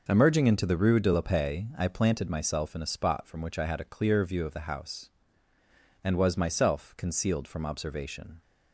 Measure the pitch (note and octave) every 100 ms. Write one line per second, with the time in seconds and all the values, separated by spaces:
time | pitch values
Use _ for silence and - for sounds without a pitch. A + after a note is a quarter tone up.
0 | - G2+ D3 D#3 C3 G#2+ F2+ E2+ G#2+ A#2
1 | G2 E2+ - F2+ C#2+ D2+ A2+ D3 F#2 -
2 | A2+ A2+ E2 D#2+ D2+ D2+ D#2 E2 D#2+ -
3 | F2+ D2+ - D#2+ E2 - D#2+ D2+ - -
4 | G#2+ G#2+ F2+ F#2 D#2 D2 D#2 C#2 - -
5 | - _ _ _ _ _ _ _ _ _
6 | F#2+ F2+ F#2 F2+ E2 - A#2 D2+ - -
7 | F2+ - G2 D#2+ C#2 E2 D2+ D2 D#2 D2
8 | C#2 - - E2 _ _ _